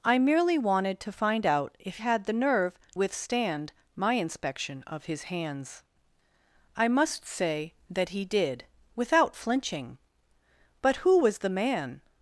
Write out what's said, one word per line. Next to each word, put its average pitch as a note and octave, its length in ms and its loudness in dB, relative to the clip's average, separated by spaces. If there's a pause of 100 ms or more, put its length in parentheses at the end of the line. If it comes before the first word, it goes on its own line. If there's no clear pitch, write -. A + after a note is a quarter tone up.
I A#3+ 140 4
merely D#4+ 400 4
wanted F#3+ 440 0
to G#3 100 -10
find G#3+ 340 -2
out D3 340 2
if - 180 -12
had A3 300 -2
the G#3+ 80 -2
nerve A3+ 440 0 (160)
withstand F#3 800 -4 (220)
my G3+ 180 0
inspection D3 760 -6
of D#3 180 -10
his D#3 180 -6
hands. D3+ 600 -8 (920)
I A3+ 120 2
must C#4 380 2
say D#3 480 -4 (160)
that F3+ 200 -2
he G3 140 -6
did, E3 420 0 (300)
without D4 400 2
flinching." F3+ 600 -4 (840)
"But C4 160 2
who F#4 220 6
was A3 200 4
the G3 100 -2
man?" F#3 520 -4 (200)